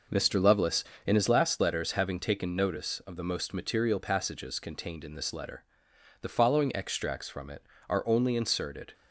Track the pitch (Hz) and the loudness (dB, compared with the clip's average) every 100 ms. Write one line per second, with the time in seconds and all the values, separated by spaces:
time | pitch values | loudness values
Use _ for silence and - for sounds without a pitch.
0 | _ 98 - 101 98 104 82 - - - | _ 0 2 6 6 6 4 0 -6 -8
1 | - 110 101 120 160 - 90 82 85 - | 2 2 4 4 2 2 2 2 -2 0
2 | 95 90 - 101 90 90 98 82 - - | 0 -2 -2 -2 0 0 0 0 -8 -10
3 | - 87 87 90 - 95 - 110 117 98 | -10 -6 -4 -4 -4 -6 -2 0 0 0
4 | - 98 - 76 65 - - 78 87 82 | 0 -2 -2 -8 -8 -8 -8 -8 -8 -8
5 | 76 76 - 80 69 65 _ _ _ _ | -10 -8 -6 -6 -10 -12 _ _ _ _
6 | - _ - - 117 147 143 - - - | -20 _ -4 4 4 4 2 -2 -4 -4
7 | 80 67 - - 69 71 _ - - 98 | -4 -4 -8 -10 -10 -14 _ -20 -2 -2
8 | 117 113 127 120 113 - 76 69 - - | 2 2 4 0 0 -2 -4 -8 -14 -18
9 | _ | _